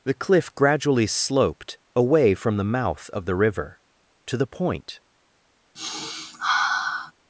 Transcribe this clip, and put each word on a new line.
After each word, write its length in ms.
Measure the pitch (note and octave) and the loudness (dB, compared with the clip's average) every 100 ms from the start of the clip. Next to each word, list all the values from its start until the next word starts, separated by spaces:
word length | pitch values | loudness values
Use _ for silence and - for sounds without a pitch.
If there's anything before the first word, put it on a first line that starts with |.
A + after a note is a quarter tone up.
The 120 | C3 | -4
cliff 380 | C3+ - F#3 - | -4 4 2 2
gradually 500 | - C#3 D3 C#3+ B2+ | 2 2 4 2 2
sloped 720 | G#2+ - - C3+ G2 - - - _ | 2 -2 0 2 2 0 -16 -18 _
away 380 | B2 B2 D#3 A#2+ | 0 4 4 4
from 240 | F#2 A#2+ G#2 | 4 0 0
the 60 | |
mouth 440 | G2+ B2 A2 D#2 - | 0 0 -2 -4 -8
of 120 | G#2 | -8
the 100 | F2+ | -4
river 460 | F#2 A2 G2+ C#2+ - _ _ _ _ | 2 2 0 -10 -14 _ _ _ _
to 120 | - A#2+ | -10 -4
the 100 | C3 | -4
point. 540 | - F3+ E2 - - _ _ _ _ _ _ _ - - - - - - - - C6+ - - C6+ C6+ - _ | -4 -4 -4 -8 -20 _ _ _ _ _ _ _ -14 -12 -10 -12 -14 -16 -6 -2 0 0 -2 -4 -8 -12 _